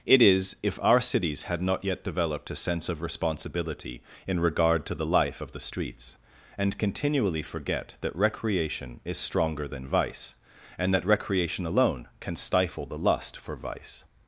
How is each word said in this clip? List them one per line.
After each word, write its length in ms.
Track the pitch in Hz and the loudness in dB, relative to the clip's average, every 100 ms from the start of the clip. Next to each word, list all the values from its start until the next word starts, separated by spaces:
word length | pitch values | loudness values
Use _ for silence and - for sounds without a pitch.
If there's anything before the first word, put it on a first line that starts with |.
It 160 | - 127 | 6 8
is 340 | 107 95 95 - | 10 8 4 2
if 160 | 101 - | -2 0
our 180 | 104 123 | 4 4
cities 440 | - 113 87 73 | 4 2 0 -4
had 180 | - 85 | -4 -2
not 220 | 92 95 | 0 0
yet 200 | 95 90 | -2 -4
developed 460 | 98 85 82 73 - | -4 -2 0 -2 -4
a 60 | |
sense 340 | 85 - 85 - | -2 0 -2 -4
of 120 | 78 | -4
responsibility 1000 | 82 - 82 78 85 85 80 76 - 62 - - - | -4 -2 -2 -2 -4 -4 -4 -6 -8 -12 -16 -14 -4
in 120 | 90 | 2
regard 460 | 85 80 82 82 - | 2 4 4 4 0
to 80 | |
the 100 | 76 | -4
life 380 | 78 87 73 - | 2 2 2 -2
of 100 | 71 | -10
the 80 | 80 | -6
streets, 580 | - - 71 - - - _ - - - | -4 -4 -6 -6 -14 -14 _ -20 -16 -2
and 200 | 101 - | -2 0
continually 680 | 104 98 147 147 101 80 | -2 0 0 2 0 0
forget 520 | 76 82 73 80 - - | -4 -6 -4 -4 -6 -6
that 140 | 80 | -6
recreation 840 | 82 107 - 110 95 78 - 64 60 | 0 0 0 -2 0 0 -4 -10 -10
is 140 | 87 90 | -6 -4
stronger 500 | - 95 80 73 71 | -2 0 0 0 -6
than 200 | 69 67 | -6 0
vice, 480 | 90 65 - - - _ - - - | 0 0 -4 -10 -10 _ -20 -20 -4
and 180 | 92 | 0
that 100 | 92 | 0
recreation 600 | 87 104 - 95 85 - | 2 0 2 0 0 -2
alone 420 | 85 101 120 65 60 _ | 0 2 2 0 -10 _
can 140 | - | -6
stifle 500 | 85 - 92 90 - | -2 0 2 0 -4
the 120 | 71 76 | -8 0
lust 400 | 98 80 - - | 2 2 -2 -10
for 180 | - | -10
vice. 500 | 71 64 50 - - - _ | -8 -8 -8 -12 -14 -16 _